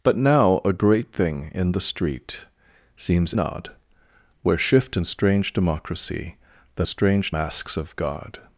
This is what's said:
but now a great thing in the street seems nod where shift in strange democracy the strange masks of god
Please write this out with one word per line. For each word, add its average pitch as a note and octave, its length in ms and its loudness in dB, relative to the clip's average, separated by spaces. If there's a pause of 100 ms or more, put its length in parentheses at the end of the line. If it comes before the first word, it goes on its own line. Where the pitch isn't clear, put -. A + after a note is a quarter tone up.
but B2 140 4
now B2+ 480 4
a G2 80 2
great G#2+ 400 2
thing D#2 400 -2
in F2+ 200 0
the F#2 80 -2
street - 680 -6 (500)
seems F2 380 0
nod - 360 -4 (720)
where F2 160 2
shift - 400 2
in F2 80 0
strange G2 480 0
democracy D#2+ 840 -4 (380)
the E2+ 120 -2
strange G2 480 0
masks - 460 -4
of D2+ 180 -8
god - 460 -8 (180)